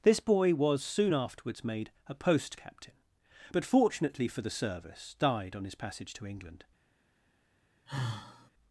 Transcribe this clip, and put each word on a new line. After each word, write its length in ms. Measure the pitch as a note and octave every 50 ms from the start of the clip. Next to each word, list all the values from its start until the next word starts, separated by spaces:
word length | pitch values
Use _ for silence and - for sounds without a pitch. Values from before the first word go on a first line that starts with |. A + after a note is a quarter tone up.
| -
This 160 | G#3+ A3+ -
boy 360 | _ - G#3 F#3+ F#3 F3+ E3+
was 280 | C#3 D3 D3 C#3+ C#3 -
soon 300 | - - - G#3 G3+
afterwards 520 | E3 C#3 B2 A2+ - - - A#2+ G#2 - -
made 280 | A2+ A2 G#2+ G#2+ - _ _ _
a 80 | - C#3
post 440 | - - F3+ E3 C#3 - - -
captain; 380 | - - - - - - - _ _ _ _ _ _ _ _ _ - - - -
but 100 | F3+ -
fortunately 640 | - - C4+ B3 - - - E3 C#3 - - B2
for 140 | A2+ - -
the 80 | A2 G#2+
service, 680 | - - B2+ G#2+ F2+ E2+ E2+ D#2+ E2 - - - - _
died 360 | D3+ C#3 B2 G#2+ F#2+ F#2 -
on 80 | G#2 F#2+
his 120 | F#2+ -
passage 360 | - - G2+ - - G2 - -
to 120 | - A2
England. 400 | G2+ G2+ G2 F2+ E2 E2 E2+ - _ _ _ _ _ _ _ _ _ _ _ _ _ _ _ _ _ _ _ _ _ _ _ _ - C#3 C3+ B2+ A#2 G#2+ G#2 G#2 - - - - _ _ _ _ _